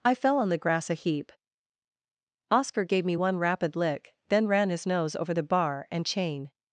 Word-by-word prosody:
I 245 +1 +5
fell 270 +2 +3
on 235 -8 +2
the 170 - +1
grass 165 0 0
a 170 - 0
heap. 155 -3 -3 1.2
Oscar 230 -2 +2
gave 185 0 +1
me 180 -1 0
one 185 +2 +1
rapid 175 -2 0
lick, 165 -4 -2 0.2
then 210 +2 +4
ran 200 0 +3
his 170 0 -4
nose 170 -4 0
over 170 +1 -3
the 170 -1 -1
bar 150 -3 0
and 170 0 -3
chain. 150 -8 -3
175 Hz, 195 wpm, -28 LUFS, 165-200 Hz, 1.2 s, I